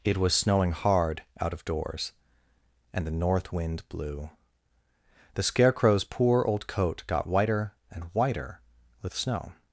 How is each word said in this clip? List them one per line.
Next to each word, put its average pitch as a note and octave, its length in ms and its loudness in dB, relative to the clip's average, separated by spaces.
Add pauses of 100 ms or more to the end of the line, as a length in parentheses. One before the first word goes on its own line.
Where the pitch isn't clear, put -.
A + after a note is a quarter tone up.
It G2 140 2
was F#2 160 4
snowing G2 380 4
hard E2+ 500 2 (180)
out F2 140 -2
of E2+ 100 -12
doors, - 500 -6 (800)
and E2 140 -4
the D#2+ 140 -4
north F2+ 340 0
wind E2 340 -4
blew. D2 440 -8 (1040)
The G2+ 80 -2
Scarecrow's A#2+ 600 4
poor B2 420 2
old G#2 240 -2
coat - 380 -2
got D#2+ 220 -2
whiter G#2 460 0 (180)
and E2+ 220 -10
whiter G#2 480 -4 (400)
with F#2 120 -6
snow. - 400 -6 (200)